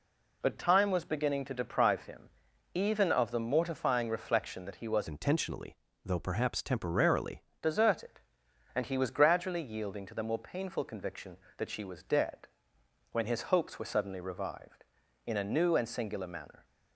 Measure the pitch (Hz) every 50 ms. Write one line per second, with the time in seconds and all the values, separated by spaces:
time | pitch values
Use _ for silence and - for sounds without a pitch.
0 | _ _ _ _ _ _ _ _ - 135 123 - - 175 185 196 208 202 190 180
1 | - - 160 143 147 147 143 139 135 - 135 117 123 - - - 120 104 101 92
2 | - - 80 - - - _ _ _ _ _ _ _ _ _ 180 196 208 214 208
3 | 202 175 - - 120 110 123 117 113 117 135 160 170 160 156 - - 143 127 123
4 | 120 113 110 107 - - 117 110 - - - 101 90 92 - - 113 113 107 107
5 | 101 - 76 - - 139 151 160 - - 71 50 50 50 - _ _ _ _ _
6 | _ 92 92 85 - 95 90 104 123 123 - - - - 135 110 - 87 85 101
7 | 143 170 135 76 55 50 - - _ _ _ _ - 160 156 202 226 226 180 -
8 | - - _ - _ _ _ _ _ _ _ _ _ _ - 123 123 - 131 131
9 | 131 127 127 - 147 156 175 180 - 185 175 170 135 117 107 110 107 101 92 101
10 | 98 90 110 113 110 113 113 113 - - - 180 190 185 - 156 135 - 117 101
11 | 92 98 - - - 98 87 - _ - _ - 110 - - - 104 95 90 82
12 | - _ 147 147 110 - - - - _ _ _ _ _ _ _ _ _ _ _
13 | _ _ - 117 110 107 120 113 - - 190 180 - - - - 110 - - 107
14 | 95 98 95 92 87 92 90 95 98 87 78 - - - - _ - _ _ _
15 | _ _ _ _ _ 123 110 104 98 101 117 151 175 175 170 135 117 110 - -
16 | 113 104 104 98 92 90 87 82 73 - - - _ _ _ _ _ _ _